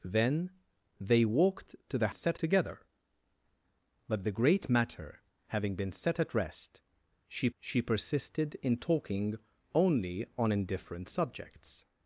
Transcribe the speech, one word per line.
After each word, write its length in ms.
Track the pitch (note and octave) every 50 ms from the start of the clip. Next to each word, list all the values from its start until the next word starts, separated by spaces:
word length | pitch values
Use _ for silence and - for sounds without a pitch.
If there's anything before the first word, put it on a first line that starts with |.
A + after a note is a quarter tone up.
| -
Then 480 | F2+ F#2+ A2 A2+ B2+ C#3+ D#3+ F3+ F3+ _ _ _ _ _ _ _ _ _ _
they 260 | G2 G2 A#2+ A#2 A#2
walked 500 | G#2+ A2 C3+ F3+ F#3+ F#3 - - - - - _ _
to 80 | -
the 120 | A#2 A2 G2+
set 280 | - - - E3+ E3
together, 520 | - - D#3+ F#3 F#3+ C3+ - - - _ _ _ _ _ _ _ _ _ _ _ _ _ _ _ _ _ _ _ _ _ _ _ _ _ -
but 140 | A2+ G2
the 100 | F#2 G#2+
great 360 | F#2+ A2 A#2 C#3+ F#3+ F#3+ - -
matter 520 | B2 A#2+ A#2 - - - D#2 - - _ _ _ _ _ _ _
having 260 | - G#2+ G2+ G2+ G2
been 180 | F2+ G2 F#2+
set 280 | F2 - - E3+ E3 -
at 140 | D#3+ - -
rest, 460 | A2+ F2 D#2+ - - - - - - _ _ _ _ _ _ _ _ _
she 240 | _ - - - A#2+ - _
she 240 | - - - B2
persisted 720 | A2+ - A2+ G#2+ - - - C#3 - - - - D#3 D3 - -
in 160 | - C3 A#2+
talking 580 | A#2+ - - E3+ D3+ - - G2 G2 G#2 G#2 G#2+ - _ _ _ _ _ _ -
only 520 | D3+ F#3 F#3 D#3+ A#2+ F#2 F2+ F2+ F#2 - _ _
on 140 | - A#2 A2
indifferent 560 | G#2+ G2+ G2 F#2 G2 F#2 - - F2 F2 F#2
subjects. 800 | - - - F3 A#2+ - - - - - - - - - - - _ _ _ _